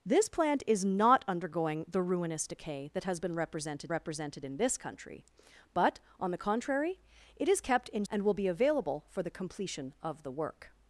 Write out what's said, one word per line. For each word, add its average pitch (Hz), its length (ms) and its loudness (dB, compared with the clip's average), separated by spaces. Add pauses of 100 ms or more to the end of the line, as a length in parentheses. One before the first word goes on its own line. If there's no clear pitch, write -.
This 311 260 4
plant 294 360 2
is 202 180 2
not 202 440 6
undergoing 165 600 -2
the 185 140 0
ruinous 175 460 -2
decay 147 480 -8
that 185 80 -2
has 180 160 -2
been 175 160 -2
represented 156 580 -4
represented 151 580 -4
in 135 120 -6
this 240 200 2
country, - 480 -14 (480)
but, 190 260 2 (200)
on 190 100 -2
the 175 80 -2
contrary, 277 640 -2 (340)
it 294 140 0
is 392 100 6
kept 247 300 0
in 208 220 -2
and 208 120 -2
will 208 100 4
be 196 140 0
available 180 640 0
for 190 120 -4
the 165 80 -4
completion 165 600 -8 (100)
of 156 200 -6
the 139 80 -8
work. 147 400 -6 (180)